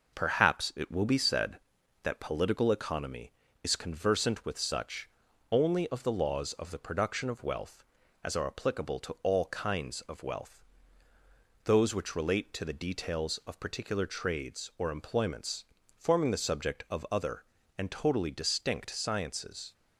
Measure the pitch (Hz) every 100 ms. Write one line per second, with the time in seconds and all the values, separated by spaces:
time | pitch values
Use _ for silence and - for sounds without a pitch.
0 | _ - 80 - 87 - - 76 - 90
1 | 110 135 - 62 53 - _ _ _ _
2 | - - - 78 92 110 117 107 - 78
3 | 69 62 60 _ _ _ - - 90 80
4 | 104 107 120 107 - - - 65 - -
5 | - _ _ _ _ 120 160 180 175 123
6 | 127 107 73 71 71 - 85 80 - 87
7 | 104 - 127 117 71 60 52 - _ _
8 | _ _ - 85 69 - - - 73 67
9 | - - 95 95 85 - 107 95 67 -
10 | - 78 65 58 - - - - - -
11 | - - - - _ _ - 107 113 104
12 | - 85 80 98 - - 78 73 87 92
13 | - 82 80 - - - - - - 98
14 | 92 - 92 80 65 - - - 85 76
15 | - 120 107 64 - - - _ _ _
16 | - 170 147 95 - 78 76 - - 85
17 | - 104 73 - _ _ _ - 95 -
18 | 151 127 82 67 - - - 120 - -
19 | - 107 82 - - - - _ _